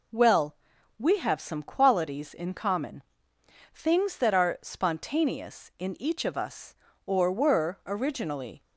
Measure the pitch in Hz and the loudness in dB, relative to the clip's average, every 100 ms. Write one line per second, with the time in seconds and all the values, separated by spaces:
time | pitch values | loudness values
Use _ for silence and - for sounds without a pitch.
0 | _ 220 233 185 151 _ _ _ _ _ | _ 4 6 6 2 _ _ _ _ _
1 | 262 392 254 - - 151 - - 269 202 | 0 2 2 -2 -2 -8 -8 4 4 4
2 | 160 143 151 - 175 180 214 180 123 - | 0 -6 -10 -8 -8 -2 -2 0 -2 -10
3 | _ _ _ _ _ - - - 320 339 | _ _ _ _ _ -20 -20 -6 2 2
4 | 392 - 233 190 175 - - - 180 160 | 2 0 2 4 2 0 -10 -2 -2 -2
5 | - 302 302 139 90 - - _ 190 180 | -4 0 0 -2 -8 -14 -20 _ -8 -4
6 | 285 330 196 143 113 - - _ _ _ | -4 -4 -4 -4 -6 -8 -20 _ _ _
7 | - 190 180 190 294 196 156 196 - 208 | -2 0 2 2 2 2 0 -6 -8 -4
8 | 269 269 175 143 123 76 _ | -4 -2 -4 -4 -8 -12 _